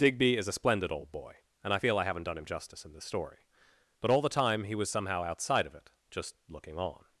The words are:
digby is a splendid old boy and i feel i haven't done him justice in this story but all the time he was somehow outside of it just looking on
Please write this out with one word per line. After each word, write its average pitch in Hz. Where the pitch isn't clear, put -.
digby 127
is 101
a 101
splendid 104
old 71
boy 71
and 101
i 101
feel 104
i 92
haven't 90
done 82
him 76
justice -
in 80
this 78
story 82
but 113
all 139
the 147
time 110
he 107
was 104
somehow 95
outside 87
of 73
it -
just -
looking 78
on 87